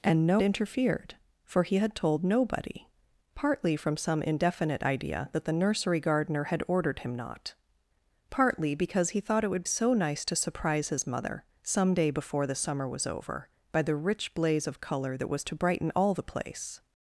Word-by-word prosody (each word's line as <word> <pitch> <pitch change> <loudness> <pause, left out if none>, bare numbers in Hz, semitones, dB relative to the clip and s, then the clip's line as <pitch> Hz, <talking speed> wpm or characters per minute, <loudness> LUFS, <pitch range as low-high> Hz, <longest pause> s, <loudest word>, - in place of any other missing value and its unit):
And 160 0 +5
no 190 +6 +5
interfered; 215 +5 0 0.3
for 180 - +2
he 180 +3 0
had 215 +2 +2
told 155 -2 +1
nobody, 225 +6 0 0.5
partly 275 - +1
from 150 0 -1
some 160 -1 0
indefinite 160 -1 0
idea 135 -1 -2
that 160 0 -2
the 160 - -1
nursery 180 -1 +2
gardener 150 -2 +1
had 165 +1 -2
ordered 180 -6 +1
him 120 - -6
not; 120 -1 -9 0.8
partly 170 - +3
because 175 +2 +1
he 210 - -1
thought 220 +2 +1
it 205 - +1
would 185 -1 -2
so 235 +6 +3
nice 155 -9 0
to 170 - 0
surprise 155 -3 0
his 150 -4 0
mother, - - -5 0.2
some 185 -2 +3
day 165 -4 +3
before 145 -1 -2
the 135 -1 -3
summer 135 0 -1
was 125 - -2
over, - - -7 0.2
by 160 - +3
the 155 -1 0
rich 200 +8 -2
blaze 155 -2 +1
of 140 - -8
colour 135 -3 -3
that 130 - -5
was 145 0 -2
to 160 - -6
brighten 175 -1 +1
all 195 +2 +4
the - - -4
place. - - -8
165 Hz, 185 wpm, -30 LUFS, 150-190 Hz, 0.8 s, And